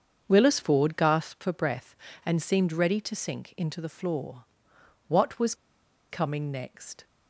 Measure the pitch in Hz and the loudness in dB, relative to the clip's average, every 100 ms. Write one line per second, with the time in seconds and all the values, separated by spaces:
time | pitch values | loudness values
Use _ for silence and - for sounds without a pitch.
0 | _ _ _ 196 269 - - 139 151 156 | _ _ _ 6 6 2 2 2 2 2
1 | 160 160 - - - 170 151 123 - _ | 2 2 -2 -8 -8 -4 -4 -4 -10 _
2 | - - - 165 - 190 185 160 175 208 | -20 -10 -4 -2 0 0 0 0 0 0
3 | - 208 - 123 127 - 160 165 160 - | -4 -8 -8 -8 -12 -6 -6 -4 -10 -6
4 | 180 151 127 123 _ _ _ _ _ _ | -4 -4 -6 -14 _ _ _ _ _ _
5 | _ 165 247 - 233 - _ _ _ _ | _ 2 2 -2 -4 -4 _ _ _ _
6 | _ - 151 147 147 135 127 - - - | _ -4 -4 -2 -6 -8 -10 -16 -20 -20
7 | - _ | -20 _